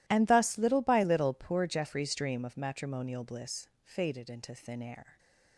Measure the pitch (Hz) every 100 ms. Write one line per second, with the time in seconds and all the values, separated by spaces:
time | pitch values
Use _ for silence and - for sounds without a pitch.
0 | _ 220 220 233 226 - 233 269 247 240
1 | 180 165 139 131 - 175 180 160 151 143
2 | 143 - 139 123 123 - 139 - 143 131
3 | 127 123 117 123 123 - - _ _ -
4 | 170 127 120 120 120 123 - 120 120 120
5 | - _ _ _ _